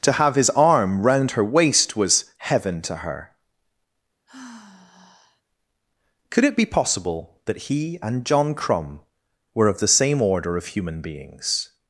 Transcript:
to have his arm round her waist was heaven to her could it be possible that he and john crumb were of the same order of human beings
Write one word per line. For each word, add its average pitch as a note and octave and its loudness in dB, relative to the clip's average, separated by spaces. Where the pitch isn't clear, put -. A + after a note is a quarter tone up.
to C#3 2
have D3 2
his C3+ 4
arm A2+ 4
round C3 2
her G#2+ 0
waist D3 2
was G2+ 0
heaven F#2+ -2
to - -8
her D2 -10
could A#3+ 4
it C#4+ 2
be A3 2
possible F2 -4
that - -6
he D#3 -4
and A#2+ -4
john D3 2
crumb D2+ -4
were A2 4
of G2 0
the G#2+ 2
same C#3 2
order F2+ 0
of F2 -6
human E2 -6
beings - -10